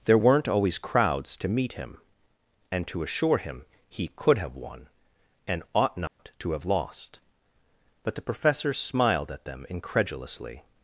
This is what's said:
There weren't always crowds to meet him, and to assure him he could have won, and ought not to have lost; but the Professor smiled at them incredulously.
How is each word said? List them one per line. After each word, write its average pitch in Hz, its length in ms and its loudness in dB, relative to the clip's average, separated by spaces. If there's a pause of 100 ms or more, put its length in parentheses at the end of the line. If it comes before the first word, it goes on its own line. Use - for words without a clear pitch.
There 113 120 8
weren't 127 320 6
always 98 300 2
crowds 78 600 0
to - 100 -2
meet 120 260 0
him, 58 260 -12 (720)
and 90 160 -2
to 85 140 -6
assure 156 360 2
him 64 260 -10 (240)
he 85 280 -6
could 143 220 6
have 69 180 -6
won, 62 320 -14 (580)
and 85 160 -2 (120)
ought 107 240 2
not - 400 -8
to 85 140 -4
have 78 120 -4
lost; - 560 -4 (840)
but 110 120 -4
the - 80 -8
Professor 143 500 0
smiled 117 580 0
at 69 140 -10
them 65 240 -12
incredulously. 69 960 -4 (200)